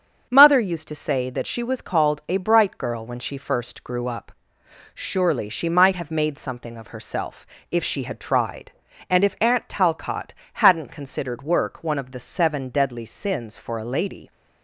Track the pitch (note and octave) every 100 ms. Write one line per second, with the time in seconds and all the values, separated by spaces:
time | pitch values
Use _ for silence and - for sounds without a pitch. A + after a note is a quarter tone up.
0 | _ _ _ B3+ D4 C#4 G3+ E3 - D3+
1 | - C3+ B2+ C3 - - A#3 B3+ - F3+
2 | D3+ D3+ - F#3+ F#3+ A3+ G#3 _ B2 A#2
3 | A2+ A#2+ - C#3 - B2+ A#2+ - - B2
4 | B2 A#2 - - _ _ _ - - -
5 | - F#3 F3+ C3 G#2+ - E3 F3 F#3+ F3+
6 | D#3+ D#3+ D3+ C#3 - B2 A#2+ A#2 A2 A2
7 | - A#2 E2+ - - - _ E3+ - -
8 | B2 B2 - C3 A2+ C#2+ - _ _ -
9 | - F3+ G3 - A#3 B3 - - F3+ -
10 | - G#2 - - - - G3+ E3 C#3 -
11 | C#3 - B2+ B2 C#3 E3 G#2+ - D#3+ D3
12 | B2+ B2+ - - E3 D3 C3 C#3+ C#3 A#2+
13 | A2+ - G3+ D3+ A2+ - - A2+ A2+ C3
14 | G3 F2 - _ _ _